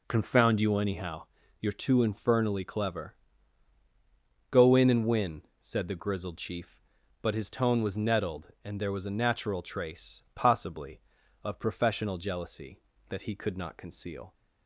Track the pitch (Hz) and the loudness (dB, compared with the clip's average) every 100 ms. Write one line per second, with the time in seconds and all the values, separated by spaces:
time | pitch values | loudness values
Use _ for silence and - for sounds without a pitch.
0 | _ 113 - 127 117 107 107 101 104 101 | _ -2 4 4 6 4 2 2 0 -4
1 | 92 80 - _ _ _ 107 - - 127 | -6 -8 -12 _ _ _ -4 -4 2 4
2 | 113 98 - 117 110 98 92 107 101 85 | 2 0 2 2 2 -2 -4 -4 -4 -4
3 | 76 _ _ _ _ _ _ _ _ _ | -12 _ _ _ _ _ _ _ _ _
4 | _ _ _ _ _ 127 127 127 127 120 | _ _ _ _ _ 8 8 8 6 4
5 | 110 113 92 78 _ _ - 110 87 90 | 2 0 0 -6 _ _ -6 -4 -4 -4
6 | 101 95 90 82 - 87 85 - _ _ | -4 -4 -6 -8 -8 -8 -10 -20 _ _
7 | _ _ 110 104 104 - 123 120 107 95 | _ _ -2 -2 -6 -2 2 2 0 -2
8 | 110 110 92 76 - _ 104 101 101 98 | 0 0 0 -8 -14 _ -10 -6 -4 -4
9 | 98 101 120 120 110 92 - 101 80 78 | -4 -2 0 0 -2 -4 -6 -8 -8 -10
10 | - - _ - 123 113 95 78 71 - | -14 -16 _ 2 2 2 -2 -8 -12 -14
11 | _ _ _ _ 104 101 113 - 117 - | _ _ _ _ -10 -4 -4 0 0 0
12 | 107 92 95 90 85 - 67 - _ _ | -4 -4 -4 -6 -8 -10 -14 -18 _ _
13 | _ 95 - 98 110 92 85 - 90 - | _ -8 -8 -6 -6 -6 -8 -10 -12 -10
14 | - 69 - _ _ _ | -10 -12 -14 _ _ _